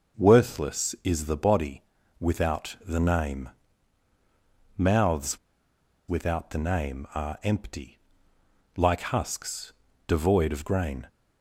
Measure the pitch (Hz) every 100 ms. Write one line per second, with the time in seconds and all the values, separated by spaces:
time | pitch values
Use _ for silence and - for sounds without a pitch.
0 | _ - 95 120 - - 71 - - -
1 | 95 80 76 76 101 104 76 69 _ _
2 | _ _ 85 82 82 78 - - - 82
3 | 85 87 73 67 64 _ _ _ _ _
4 | _ _ _ _ _ _ _ - 92 110
5 | 98 78 71 - _ _ _ _ _ _
6 | - 85 87 82 - 78 80 90 71 67
7 | 71 78 76 76 104 104 - - 65 _
8 | _ _ _ _ _ _ _ - 87 87
9 | - 123 78 - - - - _ _ _
10 | - 82 82 98 78 73 - 95 82 67
11 | 62 _ _ _